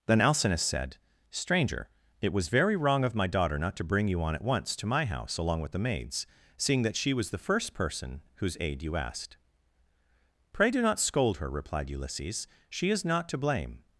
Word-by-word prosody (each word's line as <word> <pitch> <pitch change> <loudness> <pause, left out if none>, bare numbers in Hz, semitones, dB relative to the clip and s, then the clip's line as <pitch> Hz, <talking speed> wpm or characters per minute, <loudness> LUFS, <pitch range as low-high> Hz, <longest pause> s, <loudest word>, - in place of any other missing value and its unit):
Then 110 0 +7
Alcinous 135 - +5
said, 65 +1 -1 0.3
"Stranger, - - 0 0.3
it - - 0
was 95 -5 0
very 205 - +5
wrong 140 -6 +3
of 125 -2 0
my 95 -3 +2
daughter 90 -5 +1
not 85 +7 -2
to - - -4
bring 100 +4 +2
you 90 -3 0
on 80 -1 -1
at 75 - -5
once - - 0
to - - -6
my - - +2
house - - -4
along 85 -1 -1
with 75 - -8
the - - -5
maids, 100 - -2 0.3
seeing 135 -3 +3
that 110 -2 0
she 140 -1 +2
was 115 -4 -1
the - - -5
first - - 0
person 65 +4 -5
whose - - -3
aid 70 -2 -4
you 80 +2 -3
asked." 65 -6 -6 1.1
"Pray 200 +4 +5
do 255 -1 +1
not 220 -2 +3
scold 120 - +3
her," 70 - -6
replied 75 0 -5
Ulysses; 70 -1 -5 0.2
"she 180 - -1
is 210 -4 +1
not 170 +1 +1
to 150 - -3
blame. 115 - -2
100 Hz, 205 wpm, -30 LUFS, -, 1.1 s, Then